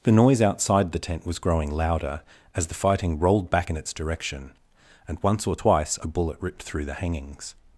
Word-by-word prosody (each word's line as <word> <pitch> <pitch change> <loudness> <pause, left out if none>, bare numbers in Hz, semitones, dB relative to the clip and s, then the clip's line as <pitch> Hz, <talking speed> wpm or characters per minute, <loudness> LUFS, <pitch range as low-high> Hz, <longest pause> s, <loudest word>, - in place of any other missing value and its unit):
The 115 - +4
noise 120 +3 +8
outside 100 -3 +3
the 85 - -3
tent 85 -1 -7
was 85 -1 -4
growing 80 -4 0
louder 80 +2 -2 0.3
as 85 - 0
the - - -11
fighting 95 -3 +1
rolled 90 +1 +3
back 85 0 +1
in 85 - -3
its 75 - -6
direction, 75 -4 -6 0.6
and - - -7
once 105 +2 +2
or - - -1
twice - - +3
a - - -5
bullet 80 -1 -3
ripped - - -8
through 75 -2 -5
the 75 +1 -7
hangings. 75 -5 -7
85 Hz, 200 wpm, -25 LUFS, 80-95 Hz, 0.6 s, noise